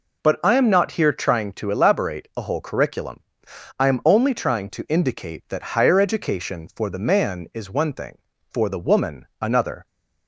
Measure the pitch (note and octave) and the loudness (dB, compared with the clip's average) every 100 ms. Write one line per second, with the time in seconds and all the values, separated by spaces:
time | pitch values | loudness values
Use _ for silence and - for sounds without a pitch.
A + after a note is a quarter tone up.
0 | _ _ D3+ - F#3 B3+ B3 F#3 - - | _ _ 0 2 2 4 4 4 2 2
1 | D3+ C#3+ - A#2+ G#2 - G2+ G#2+ F3+ D3+ | 2 2 0 0 -2 -6 -4 2 2 2
2 | F2 D2+ _ - G#2 E2+ - A2+ C#3+ - | -2 -6 _ -10 -4 -6 -4 0 0 -2
3 | C#2+ - _ _ _ - - - C3+ B2+ | -8 -12 _ _ _ -20 -20 0 2 4
4 | D#3 G#3 C4+ - D#3 A2+ G2 - - E3 | 4 4 4 0 -2 -2 -4 -10 -2 0
5 | C#3 - E2+ D#2+ _ F#2+ - A#2 B2+ F#3 | 0 -2 -10 -10 _ -10 -4 2 4 4
6 | G3 G#3+ - F#2+ - F2 D#2 - G#2 F#2 | 2 -2 -4 -6 -6 -10 -10 -6 -4 -2
7 | A2+ G3+ B2+ F2+ F2 A2+ F#2+ A2+ D#3+ - | 0 0 0 -4 -8 -10 -6 -2 -2 -4
8 | C2 - _ _ _ B2 G#2 F2+ G2+ G3+ | -12 -14 _ _ _ -2 -2 -2 0 0
9 | F#2+ C2+ - _ A2 B2 - - - _ | 0 -8 -18 _ -2 -2 -2 -10 -16 _
10 | _ _ | _ _